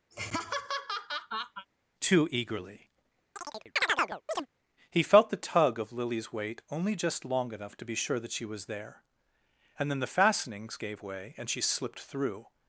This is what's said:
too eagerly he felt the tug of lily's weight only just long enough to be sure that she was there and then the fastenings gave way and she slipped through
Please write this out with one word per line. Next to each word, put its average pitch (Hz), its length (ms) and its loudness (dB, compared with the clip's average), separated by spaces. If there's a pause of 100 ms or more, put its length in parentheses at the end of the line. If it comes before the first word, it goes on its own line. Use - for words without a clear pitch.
(2000)
too 170 320 6
eagerly 107 600 -4 (2000)
he 165 140 4
felt 208 260 10
the 196 60 0
tug 139 420 4
of 107 140 -4
lily's 120 400 -2
weight 107 300 -4 (100)
only 185 240 -2
just 165 300 -2
long 127 280 0
enough 101 240 -10
to - 80 -10
be 113 100 -4
sure 123 240 -2
that 117 120 -6
she 117 140 -4
was 104 200 -8
there 107 380 -10 (720)
and 147 140 0
then 139 80 0
the 127 80 0
fastenings 117 720 0
gave 104 260 -8
way 98 340 -10
and 117 140 -8
she 127 100 -4
slipped - 380 -2
through 120 480 -4 (220)